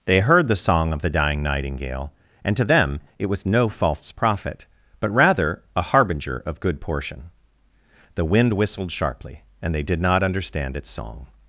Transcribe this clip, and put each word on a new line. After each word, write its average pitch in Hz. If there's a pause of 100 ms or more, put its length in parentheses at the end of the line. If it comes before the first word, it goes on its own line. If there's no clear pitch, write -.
They 92
heard 151
the 110
song 82
of 73
the 87
dying 73
nightingale, 67 (320)
and 101
to 123
them 101 (200)
it 104
was 98
no 113
false 82
prophet, - (340)
but 104
rather 120 (140)
a 92
harbinger 82
of 78
good 85
portion. 76 (880)
The 85
wind 110
whistled 98
sharply, - (180)
and 87
they 76
did 85
not 92
understand 80
its 73
song. 57 (200)